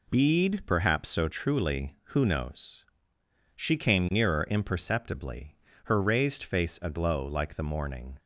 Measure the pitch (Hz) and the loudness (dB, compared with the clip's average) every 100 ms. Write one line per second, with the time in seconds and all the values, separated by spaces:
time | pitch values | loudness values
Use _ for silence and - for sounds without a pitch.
0 | _ 131 143 165 190 196 - 87 90 78 | _ 2 4 4 2 -2 0 2 2 0
1 | - - 80 - - 143 85 69 67 - | 0 0 0 0 -2 0 0 0 -4 -10
2 | - 143 120 73 62 - - - _ _ | -2 2 2 2 -2 -10 -14 -16 _ _
3 | _ _ _ _ _ - - 160 127 95 | _ _ _ _ _ -8 -2 0 4 4
4 | 90 104 110 76 - 104 101 90 - 113 | 4 2 2 2 0 -2 -2 -4 -2 -4
5 | - - 65 60 71 _ _ - - 107 | -4 -8 -6 -10 -12 _ _ -20 0 2
6 | 98 117 143 - - 92 85 - 85 76 | 4 2 0 -2 -2 0 0 -2 -6 -2
7 | 85 76 67 76 73 - 76 76 71 65 | 0 0 -2 -2 -4 -4 -4 -2 -4 -6
8 | 64 67 | -12 -14